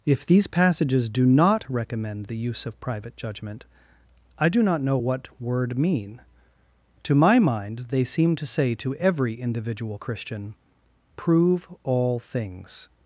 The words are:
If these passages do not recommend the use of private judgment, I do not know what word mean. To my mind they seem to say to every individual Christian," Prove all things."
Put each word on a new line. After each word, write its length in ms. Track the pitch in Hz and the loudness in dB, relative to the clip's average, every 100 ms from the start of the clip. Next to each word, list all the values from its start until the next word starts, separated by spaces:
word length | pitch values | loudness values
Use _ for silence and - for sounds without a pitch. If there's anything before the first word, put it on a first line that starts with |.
If 200 | - 135 | 2 0
these 220 | - 185 196 | 4 4 4
passages 640 | 175 185 170 143 131 113 | 2 2 2 2 2 0
do 160 | 113 | 2
not 380 | 127 135 175 214 - | 4 6 4 2 -2
recommend 560 | 123 113 113 110 104 | -6 -4 -6 -6 -8
the 120 | 101 113 | -8 -6
use 280 | 117 117 | -6 -6
of 140 | 117 - | -10 -8
private 360 | - 107 113 | -8 -8 -10
judgment, 500 | - 117 104 107 104 - _ _ _ _ _ _ - | -10 -10 -8 -12 -12 -18 _ _ _ _ _ _ -2
I 100 | 165 | 0
do 140 | 214 | 2
not 180 | 208 160 | 2 2
know 160 | 135 | 0
what 320 | 135 120 131 - _ | 0 0 -4 -8 _
word 360 | 120 123 123 123 | -4 -2 -2 0
mean. 440 | 170 147 101 117 _ _ _ _ _ _ _ _ | 2 0 -4 -14 _ _ _ _ _ _ _ _
To 120 | - | 2
my 240 | 143 170 247 | 4 6 6
mind 480 | 185 110 101 117 123 | 4 0 -6 -10 -2
they 140 | 131 | -2
seem 320 | 123 - 165 165 | 0 2 0 0
to 80 | |
say 300 | 147 - 131 | -4 0 0
to 200 | 117 131 | 0 -4
every 400 | 135 185 165 123 | 0 0 0 -2
individual 600 | 113 123 117 110 107 113 | -2 -4 -4 -6 -6 -8
Christian," 600 | 101 - 110 - 110 101 - _ _ _ _ _ | -8 -8 -8 -8 -10 -10 -14 _ _ _ _ _
Prove 520 | - - 165 175 180 - 175 | -6 2 4 4 2 -4 -10
all 360 | - 127 123 120 | -2 0 0 -2
things." 680 | _ 127 104 92 92 - - _ | _ -6 -6 -10 -14 -18 -18 _